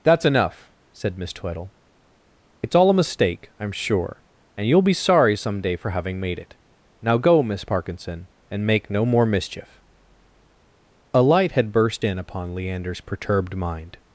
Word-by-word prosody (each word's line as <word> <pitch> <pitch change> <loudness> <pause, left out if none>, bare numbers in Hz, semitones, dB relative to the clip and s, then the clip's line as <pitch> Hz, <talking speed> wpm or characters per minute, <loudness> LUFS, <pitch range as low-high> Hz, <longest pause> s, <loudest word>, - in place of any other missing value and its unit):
"That's 165 +1 +5
enough," 135 -5 +1 0.2
said 90 - -6
Miss 90 -1 -8
Tweddle. 85 +3 -9 0.9
"It's - - -4
all 180 +2 +8
a 195 -1 +5
mistake, 120 - -1
I'm 105 -1 -6
sure, - - -3 0.3
and 105 - -4
you'll 165 +11 +6
be 195 0 +4
sorry 170 - +5
some 100 -1 -5
day 90 -2 -2
for 110 - -7
having 95 0 -5
made 90 -2 -5
it. - - -18 0.5
Now 115 +1 +2
go, 165 +4 +5
Miss 100 -5 -5
Parkinson, 90 -2 -6 0.2
and 105 +1 -5
make 110 -2 +1
no 105 +2 0
more 120 -1 +4
mischief!" 100 -4 -4 1.3
A 125 - +7
light 170 +5 +4
had 115 -6 0
burst 115 0 +1
in 95 -4 -1
upon 90 -1 -9
Leander's 90 -1 -7
perturbed 95 -2 -3
mind. 85 -2 -8
100 Hz, 165 wpm, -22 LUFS, 90-125 Hz, 1.3 s, all